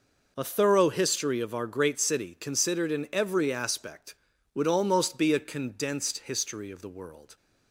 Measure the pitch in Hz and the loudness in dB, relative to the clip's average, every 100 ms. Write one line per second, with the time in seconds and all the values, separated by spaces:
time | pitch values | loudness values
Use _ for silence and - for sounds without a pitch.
0 | _ _ _ - 135 - 208 196 170 180 | _ _ _ -8 -4 2 6 8 6 4
1 | 180 - 147 123 113 117 120 123 147 143 | 0 0 0 -2 -2 -4 -4 2 2 2
2 | - 147 92 85 147 135 - 175 165 151 | -2 -2 -4 -10 -4 -2 0 0 0 -2
3 | 147 190 208 185 143 123 117 - 92 76 | -2 -2 0 2 2 0 -4 -4 -8 -16
4 | - - _ _ _ 135 151 175 202 185 | -20 -20 _ _ _ -2 2 2 4 2
5 | 160 - 156 147 147 147 127 104 139 143 | 2 0 2 2 -2 -8 -8 -6 -4 -4
6 | - - - 123 - 110 101 92 98 90 | -6 -8 -6 -6 -6 -8 -10 -10 -12 -12
7 | 90 76 73 - _ _ _ | -14 -14 -20 -20 _ _ _